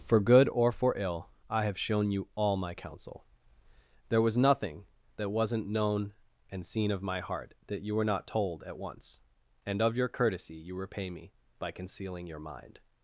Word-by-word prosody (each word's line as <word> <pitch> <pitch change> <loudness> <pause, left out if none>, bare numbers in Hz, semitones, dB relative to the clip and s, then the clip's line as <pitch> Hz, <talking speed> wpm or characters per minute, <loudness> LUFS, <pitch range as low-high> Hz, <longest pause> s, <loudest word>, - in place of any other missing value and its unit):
For 115 - +6
good 125 +6 +9
or 120 0 +4
for 125 +1 +1
ill 85 -4 -3 0.2
I 110 -1 +1
have 100 -3 -2
shown 105 -1 +1
you 100 -1 -2
all 105 -2 +2
my 90 -2 -4
counsel. - - -13 0.8
There 115 -1 +5
was 115 +1 +2
nothing 125 - +3 0.3
that 105 -2 -2
wasn't 110 0 0
known 105 -1 0 0.4
and 95 -3 -8
seen 105 +3 0
of 100 -2 -2
my 95 -1 -2
heart - - -6
that 100 -1 -5
you 105 +1 -4
were 110 - +3
not 105 -3 0
told 95 -7 -2
at - - -10
once; - - -10 0.4
and 100 +2 -1
of 115 +1 +3
your 125 0 +2
courtesy 95 -10 -1
you 85 +3 -11
repay 95 0 -6
me 90 - -13 0.3
by - - -4
concealing 90 -1 -9
your 80 -3 -10
mind. 75 -3 -13
105 Hz, 190 wpm, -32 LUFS, 95-110 Hz, 0.8 s, good